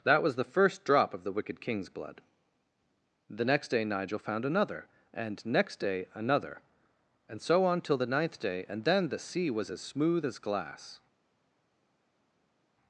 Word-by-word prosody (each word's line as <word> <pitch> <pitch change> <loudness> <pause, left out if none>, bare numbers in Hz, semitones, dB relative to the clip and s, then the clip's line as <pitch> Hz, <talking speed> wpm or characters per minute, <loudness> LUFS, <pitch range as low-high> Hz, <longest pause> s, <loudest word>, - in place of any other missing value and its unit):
That 155 - +6
was 160 -6 +2
the 125 - 0
first 190 +8 +3
drop 140 -4 +5
of 100 -3 -10
the - - -4
wicked - - -6
King's - - -4
blood. - - -12 1.1
The 115 +3 -3
next 145 +3 +2
day 110 - +1
Nigel 105 0 -3
found 110 +4 -4
another, 200 +9 0 0.3
and 110 -3 -7
next - - +1
day 95 -2 -2
another, 120 +7 -1 0.7
and 110 -1 -12
so 175 +4 +4
on 175 -1 +3
till 150 -3 +1
the 125 -2 0
ninth 150 +6 0
day, 90 0 -4
and 105 +3 -7
then 175 -1 +4
the - - -4
sea 175 +1 -2
was 110 -4 -3
as - - -8
smooth 165 +3 0
as 125 -8 -4
glass. 100 -4 -6
130 Hz, 170 wpm, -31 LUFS, 105-165 Hz, 1.1 s, That